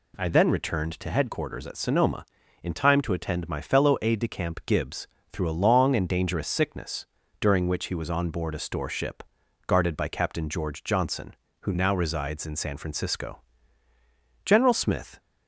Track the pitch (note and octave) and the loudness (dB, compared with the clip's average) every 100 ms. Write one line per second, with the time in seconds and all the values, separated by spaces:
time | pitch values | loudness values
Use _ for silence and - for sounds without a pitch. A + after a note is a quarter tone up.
0 | _ - F2+ G2 F#3+ E2+ - D#2+ D#2+ - | _ -4 2 4 4 2 0 -2 -2 -6
1 | - G#2 B2+ - C#2+ - D2+ - - D3+ | -4 -2 -2 -4 -6 -6 -10 -6 0 2
2 | B2+ - - _ _ _ F2 - C#3+ C#3+ | 2 0 -10 _ _ _ -8 2 4 4
3 | C3 F#2 - F2 E2 D2+ - C3+ C#3+ C#3 | 2 -2 -2 -4 -2 -6 2 4 4 2
4 | A2 A2+ A2+ - E2+ E2 - G2 C2+ - | 0 0 -2 -2 -4 -4 0 0 0 -10
5 | - _ _ - E2+ D#2+ G2+ B2 C3+ B2 | -16 _ _ -2 -2 4 6 6 6 2
6 | F2+ F2+ F2+ F2 - - D#3 - - - | 2 0 0 -2 -4 -2 -2 -4 -10 -12
7 | - _ _ _ G#2 F#2+ F2+ F2+ - F2 | -14 _ _ _ 2 4 2 0 -2 -4
8 | D#2+ E2+ F2 E2+ E2 D2+ - D#2 C2+ - | -2 -2 -2 -2 -4 -4 -6 -4 -4 -4
9 | - - - _ _ _ - F#2 F2 D2+ | -6 -8 -20 _ _ _ 2 4 4 0
10 | D2+ - F2+ - D#2 E2+ D#2 D2 - G2 | -4 0 -2 0 -4 -2 -4 -6 -2 0
11 | E2 - - - _ _ - F2 F#2+ G2 | 0 -4 -10 -16 _ _ -4 0 2 2
12 | E2 D#2 C#2+ D#2 D#2 D2+ D2+ C#2+ D#2+ D2 | 0 -2 -4 -6 -8 -6 -6 -6 -6 -6
13 | F#2 - A1+ - _ _ _ _ _ _ | -6 -6 -8 -10 _ _ _ _ _ _
14 | _ _ _ _ - G#3+ B3+ A#3 - D2+ | _ _ _ _ 4 6 6 2 0 -2
15 | - - _ _ | -4 -20 _ _